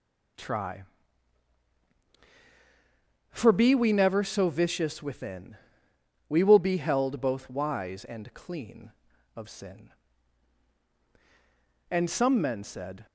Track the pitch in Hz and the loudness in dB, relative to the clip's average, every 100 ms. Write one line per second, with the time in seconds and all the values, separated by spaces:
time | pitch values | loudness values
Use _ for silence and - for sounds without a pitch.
0 | _ _ _ - - 110 95 98 95 _ | _ _ _ -18 -6 -4 -4 -10 -16 _
1 | _ _ _ _ _ _ _ _ _ _ | _ _ _ _ _ _ _ _ _ _
2 | _ _ - - _ _ _ _ _ _ | _ _ -20 -20 _ _ _ _ _ _
3 | _ _ _ - 233 185 240 262 233 202 | _ _ _ 4 4 6 4 4 4 4
4 | 190 190 202 - 180 143 170 - 156 - | 4 2 -2 0 0 2 -2 0 -4 -4
5 | 143 - 113 92 92 104 _ _ _ _ | -10 -10 -10 -10 -14 -20 _ _ _ _
6 | _ _ _ 156 190 208 185 185 143 135 | _ _ _ 2 8 6 6 -2 0 0
7 | 135 131 131 131 - 131 151 123 92 95 | 0 -2 -2 -2 -6 -6 -4 -4 -6 -10
8 | - 113 104 - - 175 104 90 110 _ | -12 -12 -12 -16 -12 -10 -10 -16 -20 _
9 | _ _ _ - 107 - 95 101 110 _ | _ _ _ -16 -14 -14 -16 -16 -20 _
10 | _ _ _ _ _ _ _ _ _ _ | _ _ _ _ _ _ _ _ _ _
11 | _ _ _ _ _ _ _ _ _ 175 | _ _ _ _ _ _ _ _ _ -2
12 | 175 - 247 254 147 107 104 113 92 95 | -2 0 2 2 0 -4 -10 -10 -10 -12
13 | - | -16